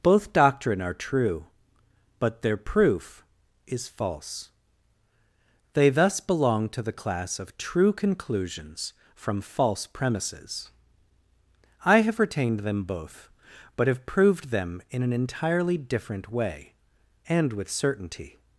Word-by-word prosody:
Both 205 Hz, +4 st, +5 dB
doctrine 140 Hz, -8 st, +5 dB
are 90 Hz, 0 st, -3 dB
true, 110 Hz, -, -1 dB, 0.7 s
but 115 Hz, -1 st, -1 dB
their 110 Hz, -2 st, +1 dB
proof 205 Hz, -, +1 dB, 0.4 s
is 125 Hz, 0 st, -5 dB
false. 85 Hz, -11 st, -7 dB, 1.2 s
They 140 Hz, -1 st, +7 dB
thus 185 Hz, +7 st, +4 dB
belong 120 Hz, -, +2 dB
to 125 Hz, -, -6 dB
the 110 Hz, -1 st, -4 dB
class 90 Hz, -4 st, -5 dB
of 95 Hz, -, -13 dB
true 190 Hz, +4 st, +3 dB
conclusions 90 Hz, -, -4 dB, 0.2 s
from 100 Hz, -3 st, -4 dB
false -, -, -1 dB
premises. 115 Hz, -7 st, -4 dB, 1.1 s
I 215 Hz, +4 st, +9 dB
have 225 Hz, +1 st, +1 dB
retained 135 Hz, -, +1 dB
them 100 Hz, -1 st, -3 dB
both, 90 Hz, -5 st, -10 dB, 0.5 s
but 120 Hz, +1 st, +2 dB
have 130 Hz, 0 st, 0 dB
proved 190 Hz, -7 st, +4 dB
them 90 Hz, -5 st, -3 dB
in 125 Hz, 0 st, -3 dB
an 125 Hz, 0 st, 0 dB
entirely 165 Hz, +8 st, 0 dB
different 115 Hz, -, -6 dB
way, 115 Hz, -5 st, -4 dB, 0.5 s
and 165 Hz, -6 st, +2 dB
with 100 Hz, -3 st, -7 dB
certainty. 105 Hz, -, -3 dB
120 Hz, 125 wpm, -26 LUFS, 100-160 Hz, 1.2 s, I